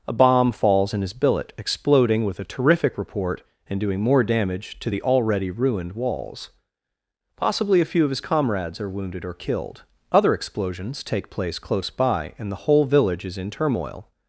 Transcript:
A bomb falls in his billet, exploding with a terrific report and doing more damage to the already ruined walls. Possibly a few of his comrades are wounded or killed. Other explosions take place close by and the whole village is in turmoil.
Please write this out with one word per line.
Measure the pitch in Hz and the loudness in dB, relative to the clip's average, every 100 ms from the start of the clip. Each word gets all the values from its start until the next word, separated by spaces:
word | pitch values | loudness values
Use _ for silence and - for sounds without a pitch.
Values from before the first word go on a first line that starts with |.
| - | -6
A | |
bomb | 117 127 127 123 | 4 6 6 4
falls | - 110 98 101 | 2 2 4 2
in | 104 | -2
his | 95 | -4
billet, | - 139 92 - - | 0 0 0 -4 -10
exploding | - - - 139 120 110 | -8 -4 2 4 4 2
with | 107 90 | 0 -4
a | |
terrific | 95 - 127 170 131 - | -10 0 2 4 2 -2
report | 95 107 90 - _ _ _ | -6 -4 -4 -4 _ _ _
and | 98 | -4
doing | 101 95 | -2 0
more | 113 139 | 2 4
damage | 110 113 98 92 - - | 4 0 0 -4 -8 -8
to | 117 | -4
the | 101 | -2
already | - 131 110 101 95 | 2 2 2 0 -2
ruined | 98 131 104 87 | -2 -2 -2 -6
walls. | 104 123 76 52 - - _ _ _ _ _ _ _ _ _ | -4 -4 -4 -8 -12 -18 _ _ _ _ _ _ _ _ _
Possibly | 208 - 202 185 | -4 -2 2 2
a | 160 | 4
few | 175 | 2
of | 147 | 2
his | 131 | 0
comrades | - 156 135 98 85 85 | -2 0 0 0 -4 -6
are | 101 | -8
wounded | 98 95 90 90 | -6 -6 -6 -10
or | |
killed. | 90 - 107 53 - _ _ _ | -8 -4 -4 -6 -12 _ _ _
Other | 196 208 | 2 4
explosions | 101 - - 92 90 98 143 | 0 -4 -4 -4 -4 -8 -10
take | - 104 - | -4 -6 -4
place | - 92 - | -6 -4 -6
close | - 101 - | -4 -4 -4
by | - 131 92 78 - | -2 0 0 -4 -10
and | 104 | -8
the | 98 | -6
whole | - 151 135 | 2 2 4
village | 143 104 90 95 | 4 2 -2 -6
is | 95 | -8
in | 95 | -8
turmoil. | - 151 107 67 50 - _ | -4 -2 -2 -4 -10 -18 _